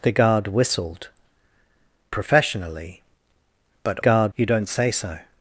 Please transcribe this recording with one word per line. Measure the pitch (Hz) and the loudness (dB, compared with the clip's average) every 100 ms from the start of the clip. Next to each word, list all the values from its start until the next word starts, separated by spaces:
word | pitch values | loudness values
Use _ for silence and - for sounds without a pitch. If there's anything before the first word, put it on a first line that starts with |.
The | 123 | 2
guard | 110 113 110 101 | 4 4 4 0
whistled | 101 127 - 85 85 - _ _ _ _ _ _ _ _ _ _ | 0 0 -2 -6 -12 -20 _ _ _ _ _ _ _ _ _ _
professionally, | - - 151 - 104 85 80 82 92 _ _ _ _ _ _ _ _ | -8 2 2 2 -6 -8 -10 -12 -16 _ _ _ _ _ _ _ _
but | 110 95 | -6 0
guard. | 120 113 107 - | 2 4 2 0
"You | 110 | 0
don't | 113 101 | 0 -2
say | - 123 | -2 -2
so?" | - 95 80 - _ | -2 -8 -12 -16 _